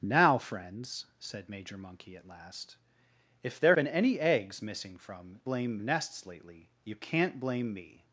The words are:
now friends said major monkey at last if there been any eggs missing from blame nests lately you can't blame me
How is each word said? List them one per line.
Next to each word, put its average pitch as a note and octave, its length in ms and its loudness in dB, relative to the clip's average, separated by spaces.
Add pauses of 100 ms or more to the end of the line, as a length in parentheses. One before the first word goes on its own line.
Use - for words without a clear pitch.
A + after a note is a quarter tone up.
now C#3 360 6
friends G2 680 -8 (140)
said - 280 -12
major G2 300 -10
monkey F#2 400 -14
at F#2 100 -18
last F2 500 -16 (680)
if - 160 -6
there E3+ 160 10
been C#3+ 140 6
any F#3 320 2
eggs B2 420 2
missing G2 360 -10
from F2+ 480 -14
blame B2 360 -2
nests D3 440 -4
lately E2+ 440 -16 (160)
you G#2+ 100 -8
can't D#3+ 460 0
blame B2 320 -2
me F2+ 400 -12